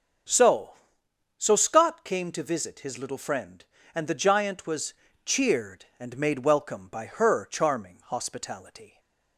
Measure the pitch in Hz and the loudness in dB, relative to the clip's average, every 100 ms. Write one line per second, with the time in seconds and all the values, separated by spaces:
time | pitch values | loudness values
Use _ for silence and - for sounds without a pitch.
0 | _ _ - - 233 120 - - _ _ | _ _ -4 6 6 6 -4 -20 _ _
1 | _ _ _ _ - 208 - 320 330 - | _ _ _ _ 2 2 6 4 4 0
2 | - 185 175 165 143 165 104 - 139 117 | -6 -6 -4 -8 -4 -4 -6 -10 -12 -10
3 | 131 131 - 139 92 90 - _ _ 165 | -10 -8 -4 -4 -4 -18 -20 _ _ -8
4 | 156 143 190 202 202 185 - 156 - - | -4 0 2 2 0 -8 -8 -6 -8 -12
5 | _ _ - - 262 139 101 92 - _ | _ _ -4 0 2 0 -2 -18 -20 _
6 | 123 123 151 135 135 147 - 110 92 117 | -14 -4 -2 0 4 2 2 -14 -12 -12
7 | 107 - 220 131 - - 151 131 90 90 | -12 0 2 2 -4 -2 0 0 -8 -20
8 | _ 123 - - - 101 95 - - _ | _ -6 -6 -10 -12 -14 -14 -20 -20 _
9 | _ _ _ | _ _ _